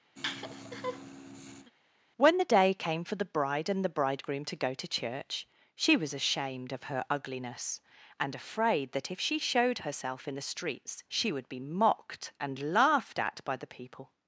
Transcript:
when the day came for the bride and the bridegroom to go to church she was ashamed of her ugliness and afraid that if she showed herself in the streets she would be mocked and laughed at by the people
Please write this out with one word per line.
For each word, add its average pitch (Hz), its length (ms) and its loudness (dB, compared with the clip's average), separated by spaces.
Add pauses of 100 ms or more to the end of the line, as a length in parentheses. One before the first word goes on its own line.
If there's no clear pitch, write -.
(2250)
when 320 220 10
the 370 80 4
day 190 300 8
came 165 300 -2
for - 100 -4
the 185 180 -4
bride 147 380 0
and 190 120 2
the 175 140 0
bridegroom 139 480 0
to 160 120 -6
go 135 180 0
to - 120 -8
church - 600 -6 (280)
she 320 220 6
was 151 160 0
ashamed 131 580 -2
of 131 140 -6
her 131 240 -2
ugliness 127 720 -4 (380)
and 143 160 -2
afraid 165 580 0
that 139 200 -4
if 185 80 -8
she 302 180 -2
showed 247 420 2
herself 131 460 -6
in 139 80 -4
the 139 160 -6
streets - 580 -6
she - 240 -2
would 135 180 -4
be 131 100 -8
mocked 170 800 0
and 143 320 -4
laughed 254 460 4
at - 260 -4
by 131 120 -2
the 135 100 -10
people 127 440 -16 (160)